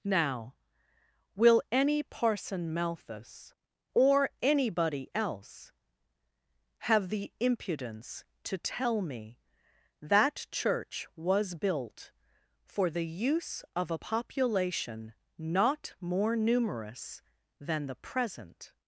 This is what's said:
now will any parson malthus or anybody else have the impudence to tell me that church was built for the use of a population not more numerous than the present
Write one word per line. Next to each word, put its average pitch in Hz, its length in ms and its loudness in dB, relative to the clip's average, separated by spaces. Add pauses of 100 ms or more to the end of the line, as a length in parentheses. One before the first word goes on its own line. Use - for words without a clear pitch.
now 143 520 0 (800)
will 233 260 8 (100)
any 294 320 2
parson 190 720 -2
malthus 165 800 -6 (400)
or 277 360 6 (120)
anybody 170 720 2
else 139 580 -6 (1080)
have 208 300 2
the 202 300 -4
impudence 147 840 -4 (200)
to - 140 -4
tell 226 440 -2
me 120 380 -8 (600)
that 202 500 2
church - 640 -2
was 185 380 0
built 156 580 -2 (540)
for 185 240 0
the 170 160 -2
use 233 580 -2 (120)
of 170 160 0
a 165 80 -2
population 185 1160 -2 (240)
not 190 600 0
more 196 380 0
numerous 214 840 -2 (380)
than 147 280 -4
the 131 80 -6
present - 800 -8 (140)